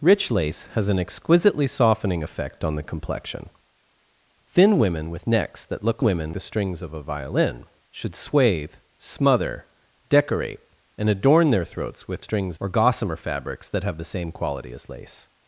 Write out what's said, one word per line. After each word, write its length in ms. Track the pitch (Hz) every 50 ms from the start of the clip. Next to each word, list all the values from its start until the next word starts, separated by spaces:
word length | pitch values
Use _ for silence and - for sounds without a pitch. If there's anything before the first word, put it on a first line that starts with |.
Rich 300 | 143 170 190 - - -
lace 340 | 120 95 80 76 78 - - - -
has 160 | 117 101 101
an 80 | 98
exquisitely 680 | 92 87 - - - _ - 165 175 - 180 - - 143
softening 560 | 131 - - 127 113 107 - - 98 90 85 78
effect 420 | 73 - - 73 69 - _ -
on 80 | 80 76
the 80 | 76
complexion. 680 | 76 - - 80 - - - - - - - - - - _ _ _ _ _ _ _ _ _ _ _ _ _ _ _ _ _ _ _
Thin 360 | _ - 175 185 214 214 160
women 320 | 110 92 85 78 78 82
with 160 | 85 82 -
necks 360 | 117 113 107 78 - - - -
that 180 | _ - - 101
look 200 | 113 117 - 135
women 320 | 107 92 82 78 78 82
the 120 | 87 -
strings 380 | - - 110 101 95 90 80 87
of 100 | 76 78
a 80 | 78
violin 640 | 71 78 73 73 67 69 92 151 165 104 62 58 104 _ _ _ _ _
should 260 | _ - - 98 85
swathe, 600 | - - - - 147 131 113 92 80 76 76 - - _ _ _ _
smother, 680 | - - - - 139 139 131 107 85 67 58 - - _ _ _ _ _ _ _ _ _
decorate, 500 | 143 143 143 - 117 85 67 52 52 - _ _ _ _ _ _ _
and 100 | - 107
adorn 440 | 107 104 98 98 135 151 165 170 151
their 140 | 120 95 85
throats 440 | - - 90 73 58 - - - -
with 160 | 92 -
strings 380 | - - 110 104 95 92 85 -
or 80 | -
gossamer 500 | 98 92 110 110 123 120 - 113 92 80
fabrics 520 | - - - 73 69 64 69 65 - - -
that 160 | - 98 95
have 120 | 101 82
the 80 | 78 82
same 280 | - - 95 87 82
quality 400 | - - 87 76 69 65 62 64
as 160 | 60 60 - -
lace. 400 | 67 58 52 - - - - _ _ _ _